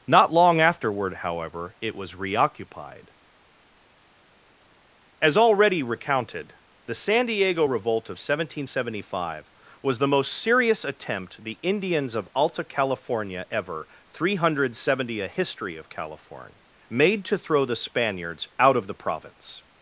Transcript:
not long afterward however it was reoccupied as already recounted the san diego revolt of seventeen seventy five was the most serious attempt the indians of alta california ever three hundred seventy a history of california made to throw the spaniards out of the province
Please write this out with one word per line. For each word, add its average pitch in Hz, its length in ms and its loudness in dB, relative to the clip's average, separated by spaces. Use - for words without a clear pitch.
not 165 260 6
long 170 260 6
afterward 101 560 2
however 85 640 -6
it 110 160 -6
was 92 200 -12
reoccupied 95 960 -4
as 151 160 4
already 208 460 4
recounted 117 720 -4
the 117 80 -6
san 233 320 2
diego 190 380 2
revolt 113 460 0
of - 100 -10
seventeen 147 480 -4
seventy 113 540 -4
five 80 320 -8
was 131 180 0
the 139 80 2
most 139 240 2
serious 233 520 2
attempt 104 600 -8
the 113 180 -10
indians 170 540 -2
of 101 180 -4
alta 147 300 0
california 110 880 -2
ever 90 380 -6
three 190 280 -2
hundred 143 400 2
seventy 127 440 0
a 98 80 -4
history 104 480 -6
of 78 140 -16
california 73 680 -12
made 180 360 2
to 196 120 -2
throw 147 260 2
the 120 120 -2
spaniards 92 720 -4
out 127 180 6
of 101 120 -2
the 98 80 -8
province - 680 -8